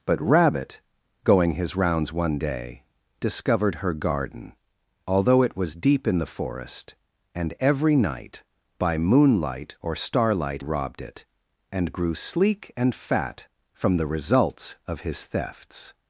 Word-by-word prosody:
But - - +1
Rabbit, - - +3 0.4
going 85 -3 +5
his 90 +1 -4
rounds 85 -5 +1
one 80 -2 -1
day, 60 -4 -6 0.4
discovered 105 -5 +1
her 90 +2 -2
garden, 70 -5 -4 0.5
although 110 +8 +5
it 125 - -1
was 90 -5 -3
deep 135 +10 +2
in 90 - +3
the 80 - -1
forest, - - -8 0.4
and 85 -2 -3
every 145 +3 +3
night 90 - -1 0.4
by 85 -3 +1
moonlight 110 - +3
or - - -4
starlight 85 -12 0
robbed 70 -2 -5
it, - - -13 0.5
and 90 -4 -2
grew 85 -2 -2
sleek 200 - 0
and 125 -1 +1
fat - - -3 0.3
from 90 - +1
the 80 -2 0
results 75 -1 +1
of - - -6
his - - -5
thefts. - - -7
85 Hz, 140 wpm, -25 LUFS, 75-115 Hz, 0.5 s, going